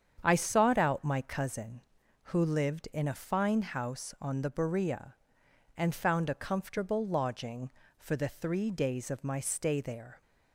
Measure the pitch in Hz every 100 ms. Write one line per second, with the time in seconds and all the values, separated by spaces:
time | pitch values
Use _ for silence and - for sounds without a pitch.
0 | _ - 175 175 - 220 226 240 156 135
1 | 147 135 - - 135 - 110 123 _ _
2 | _ _ - 175 165 151 143 156 - 151
3 | 147 139 - 190 202 220 185 131 120 131
4 | - - 139 135 139 151 160 185 180 123
5 | - - _ _ _ _ _ - 170 -
6 | 185 170 156 139 - 196 - - 190 214
7 | 214 165 131 120 117 120 127 - - _
8 | - 147 - - 160 180 220 180 135 127
9 | - 135 139 135 - - 160 147 131 117
10 | 120 - _ _ _